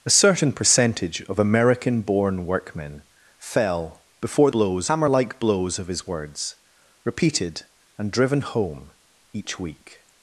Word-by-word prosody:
A - - -6
certain 175 -8 +7
percentage 110 -5 +3
of 95 - -7
American 115 +3 +3
born 100 -3 -1
workmen 75 -5 -7 0.3
fell 85 0 -3
before 140 +5 +3
blows 100 -2 0
hammer 155 -1 +2
like 130 -2 +1
blows 95 -4 -1
of 95 - -9
his 90 -4 -6
words, 75 -5 -7 0.5
repeated 100 - -1 0.3
and 105 -1 -6
driven 130 +6 +2
home 90 - -5 0.4
each 100 -2 -8
week. 85 -4 -13
100 Hz, 130 wpm, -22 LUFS, 90-125 Hz, 0.5 s, certain